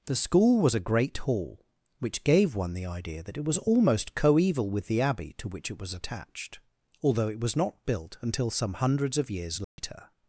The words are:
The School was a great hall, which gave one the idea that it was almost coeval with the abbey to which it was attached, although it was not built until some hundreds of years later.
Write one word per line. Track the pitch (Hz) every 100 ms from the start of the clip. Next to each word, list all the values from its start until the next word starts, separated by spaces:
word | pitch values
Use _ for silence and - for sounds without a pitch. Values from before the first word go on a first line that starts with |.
The | -
School | 131 - 175 226 240
was | 147
a | 110
great | 90 113 127 -
hall, | - 113 73 52 _ _ _ _
which | 120 -
gave | - 170 196 104
one | 87
the | 90 90
idea | 87 87 80
that | - -
it |
was | 151 151
almost | - 233 196 110 - -
coeval | 147 151 190 139 101
with | 101 -
the | 110
abbey | 139 110 80
to | - 104
which | 90 -
it | 101
was | 92
attached, | 90 - 104 - - - - _ _ _ _
although | 143 117 110
it | 110
was | 117 147
not | 196 _ -
built | 104 80 -
until | 120 - 120
some | - 104
hundreds | 92 131 139 139 147
of | 127
years | 95 85 85
later. | - - - - - _